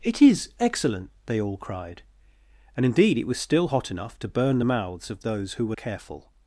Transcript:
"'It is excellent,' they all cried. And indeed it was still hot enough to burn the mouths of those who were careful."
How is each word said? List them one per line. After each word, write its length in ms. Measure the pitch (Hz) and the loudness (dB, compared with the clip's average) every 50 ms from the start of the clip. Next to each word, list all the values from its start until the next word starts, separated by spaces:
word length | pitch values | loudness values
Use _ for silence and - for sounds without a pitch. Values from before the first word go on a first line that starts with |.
| - | -2
"'It 180 | 233 226 - | -4 4 8
is 280 | 294 277 202 131 - - - - | 8 8 8 6 -2 -10 -4 -2
excellent,' 520 | 240 233 - - - 139 107 92 92 - _ _ _ | -2 -2 0 0 -2 -2 -2 -2 -8 -14 _ _ _
they 140 | - 117 110 | -4 -2 -2
all 180 | 104 101 98 | -2 -2 -4
cried. 440 | 98 - - 101 92 87 85 87 - - - _ _ _ - _ _ _ _ - _ - - _ | -8 -8 -10 -10 -8 -10 -12 -14 -16 -20 -20 _ _ _ -20 _ _ _ _ -20 _ -20 -12 _
And 100 | - 127 | 0 0
indeed 320 | 127 113 - 202 220 151 | 2 4 4 4 4 4
it 100 | 117 - | 0 -2
was 120 | - 123 - | -4 -4 -6
still 280 | - - 151 165 175 | -2 0 0 0 2
hot 240 | 160 135 127 - - | 0 -2 -2 -2 -4
enough 260 | 95 87 92 117 - - | -10 -10 -10 -12 -12 -12
to 80 | - | -12
burn 320 | 104 - 120 127 139 131 123 | -4 -2 0 0 2 2 0
the 60 | 120 | 0
mouths 460 | 123 127 117 98 90 90 87 - - | 0 0 -2 -4 -6 -10 -12 -10 -12
of 120 | 107 95 | -12 -8
those 320 | - 113 110 104 98 95 - | -6 -6 -4 -4 -6 -8 -6
who 120 | - 117 | -6 -6
were 100 | 107 110 | -6 -6
careful." 580 | - - 120 101 92 - - 78 73 _ _ _ _ _ | -8 -8 -10 -10 -10 -12 -14 -16 -16 _ _ _ _ _